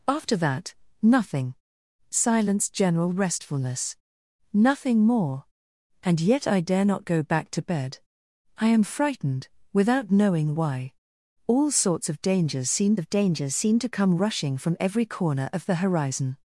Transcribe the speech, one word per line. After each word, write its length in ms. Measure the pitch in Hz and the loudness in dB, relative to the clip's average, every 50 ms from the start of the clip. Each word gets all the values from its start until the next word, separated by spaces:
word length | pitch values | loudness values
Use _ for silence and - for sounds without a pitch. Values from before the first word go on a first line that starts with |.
| _ | _
"After 280 | - 277 311 - - 240 | -2 -2 -2 -2 -2 -2
that, 360 | 175 165 147 131 151 - - - _ - - _ _ | 0 0 0 0 -2 -6 -12 -18 _ -20 -20 _ _
nothing. 540 | - 220 254 262 202 - - 139 131 127 127 _ _ _ _ _ _ _ _ _ _ _ | 2 4 4 4 2 -2 -4 -4 -4 -6 -8 _ _ _ _ _ _ _ _ _ _ _
Silence, 600 | - - - 240 226 226 214 202 196 202 - - | -4 -2 0 2 2 2 2 2 0 0 -2 -4
general 420 | - - 202 180 170 165 170 180 180 | 0 0 2 2 2 2 0 0 0
restfulness. 840 | 185 202 175 - - - - 147 139 131 127 127 - - - - _ _ _ _ _ _ _ _ _ _ _ | -2 -2 -2 -2 -6 -6 -6 -4 -4 -4 -4 -4 -6 -6 -8 -10 _ _ _ _ _ _ _ _ _ _ _
Nothing 540 | - 208 214 262 277 - - 262 233 220 214 | 2 4 4 4 2 0 -2 0 2 4 4
more. 400 | 220 247 226 180 139 131 135 - _ _ _ _ _ _ _ _ _ _ _ - | 4 2 2 0 -2 -4 -6 -10 _ _ _ _ _ _ _ _ _ _ _ -2
And 160 | 180 175 156 | 0 0 2
yet 280 | 160 190 254 285 - | 4 2 2 2 2
I 120 | - 208 190 | 0 0 0
dare 260 | 170 185 185 190 196 | 2 0 0 2 2
not 220 | 202 190 - - | 2 0 0 -2
go 160 | - 170 160 | -2 -2 -2
back 300 | 151 _ 165 156 156 _ | 0 _ 0 -2 -2 _
to 100 | - 165 | -8 -8
bed. 380 | 151 - 180 147 131 135 - - _ _ _ _ _ _ _ _ _ _ _ | -6 -4 -4 -4 -4 -6 -10 -14 _ _ _ _ _ _ _ _ _ _ _
I 100 | - 220 | -2 2
am 160 | 220 226 220 202 | 2 4 4 2
frightened, 640 | - - - 294 294 262 - - 139 131 131 - _ _ - - _ - | 0 0 -2 -2 -2 -2 -4 -4 -4 -4 -4 -8 _ _ -20 -20 _ 0
without 380 | 196 202 226 254 269 247 170 | 0 2 2 2 0 0 2
knowing 440 | 196 196 208 202 175 160 151 151 147 | 2 4 4 4 2 0 0 -2 -2
why. 380 | 160 165 151 131 127 127 135 _ _ _ _ _ _ _ _ _ _ _ | -2 -2 -2 -2 -4 -8 -10 _ _ _ _ _ _ _ _ _ _ _
All 240 | - 233 269 302 294 | 0 0 2 2 2
sorts 380 | - - - 202 165 151 - - | 0 0 0 0 -2 -2 -4 -6
of 120 | 151 - | -8 -4
dangers 480 | - 190 190 185 170 143 135 131 127 - | -2 0 0 2 0 0 -2 -4 -4 -4
seem 260 | - - 202 202 220 196 | -2 0 2 2 2 0
of 120 | 160 _ | -2 _
dangers 440 | - 202 202 190 165 147 143 135 139 | -2 0 2 0 0 -2 -4 -4 -4
seem 240 | - - 214 220 233 | -2 0 0 0 0
to 100 | 254 240 | 0 -2
come 280 | - - 196 190 175 | -2 0 2 2 2
rushing 400 | 165 196 220 - - - 139 135 | 2 0 -2 -2 -4 -4 -4 -4
from 180 | 135 - 165 170 - | -2 -2 -4 -2 0
every 260 | 180 190 190 233 233 | -2 -2 0 -2 -4
corner 440 | 220 - - 190 160 143 135 135 - - | -4 -4 -4 -2 -2 -2 -2 -4 -4 -6
of 120 | 180 - | -6 -4
the 100 | - 180 | -2 -2
horizon. 600 | 160 190 190 180 160 143 135 131 - 135 131 131 _ _ _ _ | 0 0 0 0 0 0 -2 -2 -4 -4 -4 -6 _ _ _ _